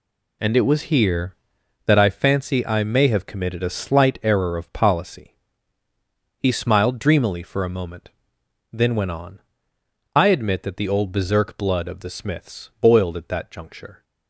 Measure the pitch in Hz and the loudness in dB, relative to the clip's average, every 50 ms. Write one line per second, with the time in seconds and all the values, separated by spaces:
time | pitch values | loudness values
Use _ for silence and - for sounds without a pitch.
0 | _ _ _ _ _ _ _ _ 104 107 113 123 104 127 147 147 - - 160 135 | _ _ _ _ _ _ _ _ -4 0 2 2 2 2 0 0 0 0 2 2
1 | 110 95 87 85 87 92 _ _ _ _ _ _ _ _ _ _ _ - 104 104 | 2 2 0 -2 -4 -6 _ _ _ _ _ _ _ _ _ _ _ 2 4 6
2 | 101 101 - _ - 139 139 143 - - 139 127 - 117 110 107 104 107 113 131 | 4 4 2 _ 0 2 2 0 -2 -2 -4 -2 -2 -2 -2 -2 -2 0 2 2
3 | 143 131 110 95 - - - 98 92 90 - 87 92 90 - - - - 135 139 | 2 2 2 0 -2 -4 -8 -4 -4 -4 -4 -4 -6 -6 -6 -8 -6 0 2 4
4 | 135 135 135 - - 110 107 98 92 87 85 85 85 _ - - 113 104 92 85 | 4 2 0 -2 0 0 2 2 0 -2 -4 -6 -8 _ -4 0 2 2 2 0
5 | 80 - - - - _ _ _ _ _ _ _ _ _ _ _ _ _ _ _ | -4 -10 -18 -20 -20 _ _ _ _ _ _ _ _ _ _ _ _ _ _ _
6 | _ _ _ _ _ _ _ _ - 131 120 - - 117 110 104 104 120 131 113 | _ _ _ _ _ _ _ _ -2 -2 -2 0 0 2 2 4 2 0 -2 0
7 | - 143 156 151 127 104 90 87 87 - - 101 92 90 90 92 90 87 85 87 | 2 2 2 4 2 0 -4 -6 -10 -8 -6 -6 -4 -4 -6 -8 -8 -10 -12 -16
8 | _ - _ _ _ _ _ _ _ _ _ _ _ _ - 110 120 123 120 110 | _ -20 _ _ _ _ _ _ _ _ _ _ _ _ -2 -2 0 0 0 -2
9 | 98 92 85 82 85 92 98 - _ _ _ _ _ _ _ _ _ _ _ _ | -2 -2 -6 -8 -10 -14 -18 -20 _ _ _ _ _ _ _ _ _ _ _ _
10 | _ _ _ 143 175 208 190 139 113 101 95 92 - 101 90 - 104 95 101 101 | _ _ _ 2 2 2 2 0 0 -2 -2 -2 -4 -10 -6 -6 -4 -2 0 -2
11 | 104 95 92 101 95 90 104 104 104 - - - 101 95 92 87 87 87 87 90 | -2 -2 -2 -4 -2 2 2 0 0 0 -4 -4 -2 -2 -2 -2 -4 -6 -10 -10
12 | 90 90 - - - 104 87 82 _ - - - - - _ _ - 117 117 113 | -12 -12 -12 -10 -8 -8 -8 -8 _ -18 -20 -20 -20 -20 _ _ 6 6 6 6
13 | 98 87 82 87 - _ 90 85 - _ - 87 82 80 - - - - 95 _ | 4 2 -4 -8 -8 _ -8 -8 -8 _ -16 -16 -16 -16 -18 -18 -18 -18 -20 _
14 | _ _ _ _ _ | _ _ _ _ _